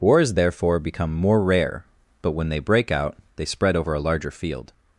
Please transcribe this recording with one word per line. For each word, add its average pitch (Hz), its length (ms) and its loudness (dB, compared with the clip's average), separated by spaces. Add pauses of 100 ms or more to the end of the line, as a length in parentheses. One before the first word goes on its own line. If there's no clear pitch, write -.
Wars 131 320 4
therefore 87 460 2
become 80 340 -4
more 98 300 2
rare, 90 420 0 (380)
but 87 80 0
when 80 180 -2
they 78 80 -2
break 104 340 0
out 73 240 -2 (200)
they 80 80 -6
spread 92 320 0
over 80 160 -2
a 73 80 -2
larger 76 300 -2
field. 71 420 -10 (280)